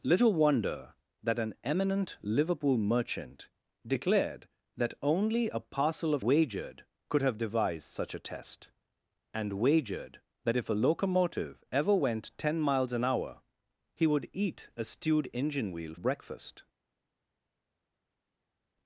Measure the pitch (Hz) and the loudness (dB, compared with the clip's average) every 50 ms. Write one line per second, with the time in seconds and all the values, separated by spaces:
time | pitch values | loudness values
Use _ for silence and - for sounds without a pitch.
0 | - 127 165 190 240 226 190 160 151 147 143 123 95 90 76 69 65 - - _ | 4 4 4 6 6 4 6 6 4 4 4 4 2 0 -4 -4 -10 -16 -20 _
1 | _ _ _ _ - 113 113 120 113 110 - _ - 127 156 185 196 196 196 196 | _ _ _ _ -2 -2 0 0 -2 -4 -4 _ -4 -2 0 0 0 0 0 0
2 | 196 - - - - 101 107 131 156 165 175 147 - 143 131 117 104 101 117 123 | -2 -4 -6 -8 -4 0 0 2 2 0 0 0 2 2 2 2 2 2 2 0
3 | 120 - - - 76 64 67 - - _ _ _ _ _ _ _ _ 117 135 127 | 0 -2 -6 -8 -8 -10 -14 -18 -20 _ _ _ _ _ _ _ _ -4 -4 -2
4 | - 170 214 196 113 82 69 65 - _ _ _ _ _ _ - 120 117 - _ | 0 2 2 2 2 0 -6 -10 -16 _ _ _ _ _ _ -2 -2 -2 -2 _
5 | - 143 160 185 208 220 214 240 240 208 - 113 - _ - 139 143 156 156 - | 0 0 2 2 2 0 0 0 -2 -2 -2 -6 -8 _ -2 0 0 0 0 -2
6 | - 156 151 135 101 113 139 160 160 127 101 92 76 67 - - - _ _ _ | -2 0 0 2 4 4 4 4 4 2 0 -6 -6 -8 -12 -16 -20 _ _ _
7 | _ _ - 143 135 135 113 107 117 107 107 113 107 95 87 82 - - - - | _ _ 0 2 2 2 0 0 -4 0 2 2 2 2 0 -4 -8 -10 -6 -6
8 | 90 - - - - - - - - - - - - _ _ _ _ _ _ _ | -4 -4 -4 -8 -8 -8 -10 -8 -8 -8 -10 -10 -12 _ _ _ _ _ _ _
9 | _ _ _ _ _ _ - 110 107 104 98 98 113 135 156 165 131 101 95 78 | _ _ _ _ _ _ -6 -4 -4 -2 -2 2 2 4 4 2 0 -2 -6 -6
10 | 69 64 - - _ _ _ _ _ 120 117 123 113 - 107 104 113 139 165 - | -8 -12 -16 -20 _ _ _ _ _ 0 0 0 0 0 0 2 4 2 2 2
11 | - 190 180 185 180 170 - 104 85 71 69 _ _ _ - 139 151 190 208 185 | 0 0 2 2 2 2 0 -4 -6 -6 -8 _ _ _ -2 0 2 2 2 2
12 | 143 123 113 110 - - _ - - 151 160 165 151 143 139 131 131 123 123 117 | 2 0 0 -2 -6 -10 _ -4 -4 -2 0 0 0 2 2 2 0 0 0 0
13 | 120 127 127 104 80 67 62 - _ _ _ _ _ _ _ _ _ _ _ - | 0 0 0 0 -2 -4 -8 -14 _ _ _ _ _ _ _ _ _ _ _ 0
14 | 165 156 147 143 131 - - 175 208 185 - - - - _ - 113 - - _ | 2 2 2 0 -2 -4 -4 -2 -2 -2 -4 -6 -18 -14 _ -6 -6 -6 -6 _
15 | - 156 156 156 143 - - 123 135 151 143 143 113 98 87 85 82 80 80 85 | 0 2 2 2 0 -2 -4 -2 -2 -2 -2 -2 -2 -2 -4 -6 -6 -8 -8 -4
16 | 90 123 139 - - - - - - - - - - _ _ _ _ _ _ _ | -2 -2 -2 -2 -8 -12 -12 -10 -10 -14 -16 -18 -20 _ _ _ _ _ _ _
17 | _ _ _ _ _ _ _ _ _ _ _ _ _ _ _ _ _ _ _ _ | _ _ _ _ _ _ _ _ _ _ _ _ _ _ _ _ _ _ _ _
18 | _ _ _ _ _ _ _ _ _ _ _ _ _ _ _ _ _ | _ _ _ _ _ _ _ _ _ _ _ _ _ _ _ _ _